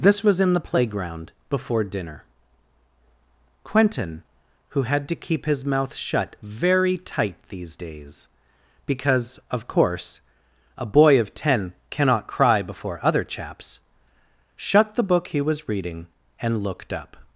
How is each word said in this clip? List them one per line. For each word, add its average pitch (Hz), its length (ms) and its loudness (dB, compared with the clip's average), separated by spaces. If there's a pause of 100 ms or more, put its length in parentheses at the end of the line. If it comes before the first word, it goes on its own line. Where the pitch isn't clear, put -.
This 202 220 4
was 196 160 4
in 185 140 4
the 180 60 2
playground 98 760 -2 (160)
before 123 340 0
dinner. 90 400 -6 (1400)
Quentin, 107 580 0 (460)
who 139 140 -2
had 143 260 -2
to 165 80 -2
keep - 280 -4
his 135 200 0
mouth 135 280 -2
shut - 500 -4
very 180 560 0
tight 107 380 -4 (120)
these 87 260 -10
days, 76 540 -12 (560)
because, 131 540 0 (100)
of 117 180 -4
course, 98 540 0 (560)
a 123 80 -6
boy 143 340 6
of 107 140 0
ten 107 400 -2 (160)
cannot 131 380 0
cry 117 340 2
before 92 400 -6
other 131 240 2
chaps, - 540 -12 (760)
shut - 420 2
the 226 60 2
book 180 260 2
he 143 120 0
was 147 260 -2
reading 85 420 -4 (300)
and 117 240 0
looked 98 300 -4
up. 78 240 -8 (200)